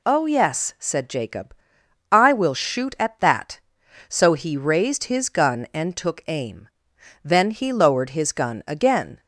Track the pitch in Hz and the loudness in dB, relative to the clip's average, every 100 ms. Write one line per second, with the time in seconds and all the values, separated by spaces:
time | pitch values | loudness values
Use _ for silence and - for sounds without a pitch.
0 | - 294 311 294 170 - - _ - 147 | 0 0 0 2 2 0 -8 _ -4 -4
1 | 127 131 113 101 95 - _ _ _ _ | -4 -6 -6 -8 -12 -20 _ _ _ _
2 | _ 214 262 254 165 127 - - 262 - | _ 4 6 4 0 -2 -6 -6 -6 -4
3 | 220 _ 175 117 - - _ _ _ - | -6 _ 2 2 -2 -20 _ _ _ -20
4 | - - 175 151 165 143 143 160 233 285 | -10 2 4 4 -4 -4 0 2 0 -4
5 | - 254 254 - 143 120 120 156 170 175 | -4 -4 -4 0 0 0 -8 -6 -6 -4
6 | 175 160 - 156 117 98 104 _ _ _ | -6 -6 -8 -8 -8 -14 -20 _ _ _
7 | - _ 143 180 202 214 262 247 156 131 | -20 _ 2 2 2 -2 -4 4 4 4
8 | 131 151 151 - 123 110 - 151 247 240 | -4 -4 -4 -2 -4 -4 -10 0 2 2
9 | 80 - | -4 -14